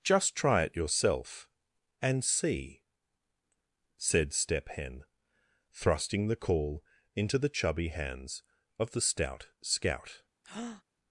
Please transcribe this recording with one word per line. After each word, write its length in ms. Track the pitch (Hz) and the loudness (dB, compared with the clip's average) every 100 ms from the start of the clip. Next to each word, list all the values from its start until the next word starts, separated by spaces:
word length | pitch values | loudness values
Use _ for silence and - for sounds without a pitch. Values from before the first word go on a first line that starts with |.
"Just 320 | - 190 - | 4 4 4
try 280 | - 147 104 | 2 4 4
it 120 | 80 | 4
yourself, 720 | 85 80 - 107 67 - - - _ _ _ _ _ | 0 0 4 4 2 -2 -16 -20 _ _ _ _ _
and 240 | 131 131 | 0 0
see," 580 | - - 175 82 67 - _ _ _ _ _ _ _ _ _ _ _ _ | 2 2 2 0 -6 -14 _ _ _ _ _ _ _ _ _ _ _ _
said 360 | - 85 76 | 2 2 2
Step 360 | - - 78 - | -2 0 -2 -4
Hen, 340 | - 67 64 - _ _ _ _ _ _ | -10 -10 -12 -18 _ _ _ _ _ _
thrusting 560 | - 95 78 - 101 104 | 0 2 2 0 -2 0
the 80 | |
call 480 | 113 - 85 73 76 _ _ _ | -2 2 2 0 -6 _ _ _
into 220 | - 104 135 | -2 0 2
the 120 | 143 | 0
chubby 400 | - 85 78 82 | 0 -2 0 -4
hands 520 | 85 69 65 65 - _ _ _ - | -4 -6 -8 -10 -14 _ _ _ -6
of 140 | 110 | -4
the 80 | 120 | 0
stout 480 | - - 71 64 - _ | -2 0 -4 -4 -18 _
scout. 640 | - - 92 65 - - _ _ - 208 240 214 _ _ _ | -4 -2 0 -2 -8 -20 _ _ -16 -10 -10 -12 _ _ _